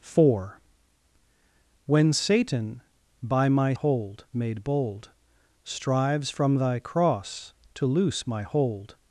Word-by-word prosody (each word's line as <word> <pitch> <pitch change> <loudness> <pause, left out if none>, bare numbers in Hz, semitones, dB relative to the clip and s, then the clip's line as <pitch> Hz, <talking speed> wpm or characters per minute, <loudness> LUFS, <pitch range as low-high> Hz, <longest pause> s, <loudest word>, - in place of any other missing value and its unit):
Four 115 - +3 1.3
When 155 +2 +5
Satan, 135 - +1 0.4
by 130 +2 +2
my 135 -1 +3
hold 120 -7 -2
made 115 -4 -4
bold. 125 -7 -4 0.5
Strives 135 +1 -1
from 140 -2 +1
Thy 130 -2 0
cross 155 - -2 0.2
to 140 - -1
loose 165 +3 0
my 110 -4 -5
hold. 110 -6 -3
130 Hz, 105 wpm, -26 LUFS, 115-145 Hz, 1.3 s, When